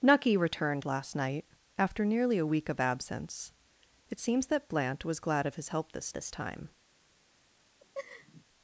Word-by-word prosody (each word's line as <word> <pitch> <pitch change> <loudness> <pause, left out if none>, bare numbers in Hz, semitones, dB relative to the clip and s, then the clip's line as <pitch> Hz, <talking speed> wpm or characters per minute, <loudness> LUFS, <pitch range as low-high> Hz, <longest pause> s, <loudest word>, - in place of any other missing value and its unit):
Nucky 275 -4 +8
returned 150 -5 +1
last 135 0 -3
night, 140 +2 -2 0.3
after 195 +3 +2
nearly 230 0 +3
a 160 - +2
week 155 0 0
of 155 - -2
absence, 130 0 -2 0.6
it - - -7
seems 250 +3 +3
that 290 -1 0
Blant 135 -2 -1
was 165 -1 -2
glad 150 -3 +1
of 140 - -3
his 160 - -4
help 160 0 -3
this - - -5
this - - -5
time. - - -8
160 Hz, 155 wpm, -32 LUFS, 145-215 Hz, 0.6 s, Nucky